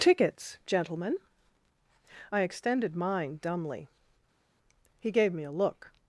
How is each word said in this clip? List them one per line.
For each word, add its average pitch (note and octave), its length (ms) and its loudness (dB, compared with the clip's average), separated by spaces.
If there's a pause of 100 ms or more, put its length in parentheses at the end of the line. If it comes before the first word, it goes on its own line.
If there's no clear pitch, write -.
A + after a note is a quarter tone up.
"Tickets, - 640 4
gentlemen?" F3 500 -2 (1160)
I G#3 120 2
extended A3+ 520 -2
mine E3+ 460 -2
dumbly. D#3 480 -4 (1080)
He A3+ 100 -4
gave G#3 240 4
me D#3 100 -6
a C#3+ 80 -8
look. E3+ 400 -2 (160)